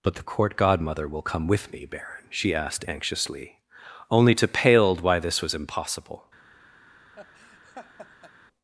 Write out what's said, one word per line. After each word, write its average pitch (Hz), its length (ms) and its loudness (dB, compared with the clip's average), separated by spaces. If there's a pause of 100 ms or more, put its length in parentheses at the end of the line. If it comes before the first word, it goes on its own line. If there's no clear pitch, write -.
"But 95 120 0
the - 80 -12
Court - 320 -2
Godmother 80 520 0
will 76 140 -8
come 82 260 -4
with 101 240 0
me, - 140 -14
Baron?" - 460 -14
she 92 240 -2
asked 76 340 -6
anxiously, - 720 -8 (500)
only 117 240 6
to 110 140 2
paled 104 540 4
why 90 180 2
this 82 220 -4
was 80 120 -6
impossible. - 720 -8 (2500)